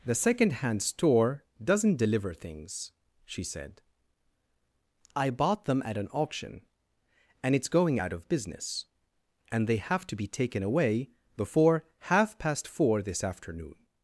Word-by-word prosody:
"The 120 -1 -1
second 230 - +4
hand 115 -6 -2
store 125 - +3 0.2
doesn't 205 0 +4
deliver 110 -5 +1
things," 80 -2 -10 0.3
she - - -8
said. - - -9 1.3
"I 135 -1 +1
bought 205 +12 0
them 135 -1 +1
at 110 -1 -5
an 100 -1 -4
auction, 150 0 -5 0.8
and 130 +1 +2
it's 135 -1 +2
going 165 -5 +3
out 90 -3 -3
of 85 0 -12
business, 115 - -3 0.7
and 115 -1 0
they 115 -1 +3
have 185 - -2
to - - -6
be 105 -1 -5
taken 115 -2 -3
away 110 +5 +1 0.3
before 160 +9 +4
half 215 +4 +3
past 150 -4 -2
four 110 -2 +2
this 95 -1 -4
afternoon. 85 -4 -8
120 Hz, 145 wpm, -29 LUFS, 105-160 Hz, 1.3 s, second